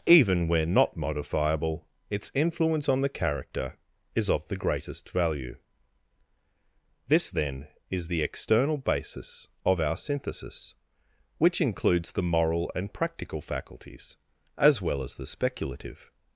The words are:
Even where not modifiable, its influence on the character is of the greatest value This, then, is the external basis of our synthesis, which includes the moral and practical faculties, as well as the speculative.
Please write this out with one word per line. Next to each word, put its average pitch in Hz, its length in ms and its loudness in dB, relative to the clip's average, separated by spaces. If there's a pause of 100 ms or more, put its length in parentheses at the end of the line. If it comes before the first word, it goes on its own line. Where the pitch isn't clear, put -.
Even 101 420 6
where 82 180 2
not 95 320 2
modifiable, 78 880 -2 (240)
its 101 240 -4
influence 160 560 0
on 135 120 2
the 139 80 0
character 71 680 -4 (380)
is 104 140 0
of 80 180 2
the 98 100 -4
greatest 76 540 -4
value 76 460 -2 (1500)
This, 156 220 4
then, 69 380 -2 (220)
is 87 180 -2
the 82 140 0
external 135 560 2
basis - 720 -4 (180)
of 95 140 4
our 78 180 0
synthesis, - 760 -6 (600)
which 175 240 2
includes 95 520 2
the 95 100 0
moral 85 500 2
and 95 200 -4
practical - 480 -6
faculties, - 760 -10 (420)
as 131 240 4
well 73 220 0
as - 120 -8
the 65 120 -8
speculative. - 840 -6 (240)